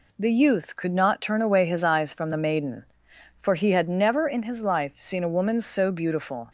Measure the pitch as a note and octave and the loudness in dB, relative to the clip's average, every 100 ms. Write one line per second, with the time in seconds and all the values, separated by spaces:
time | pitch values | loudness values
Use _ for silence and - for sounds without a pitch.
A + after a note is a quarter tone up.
0 | _ - A3 A#3 C#4+ G#3 - - F#3 F3+ | _ -4 0 4 4 4 -2 -6 -2 2
1 | F#3+ - - G#3+ A3 G3 E3+ E3+ E3+ D#3 | 2 2 -2 0 2 2 2 2 2 2
2 | D3+ - D#3+ D#3 D#3 D#3 C#3+ A2+ - _ | 0 -4 -4 -2 0 0 -2 -8 -14 _
3 | _ - - _ - E3+ G#3 F3+ E3 F3+ | _ -20 -20 _ -2 0 2 2 0 2
4 | G#3 C4 D#4 A#3+ A3 A#3+ G#3 E3+ C#3+ - | 2 2 -2 -2 -6 -4 -2 -2 -2 -6
5 | - F#3 F3 E3+ G3 A#3 - - F#3+ F3 | -6 -4 -2 -2 0 -2 -2 0 -2 0
6 | E3 D#3 - B2+ A#2 | -2 -2 -6 -12 -10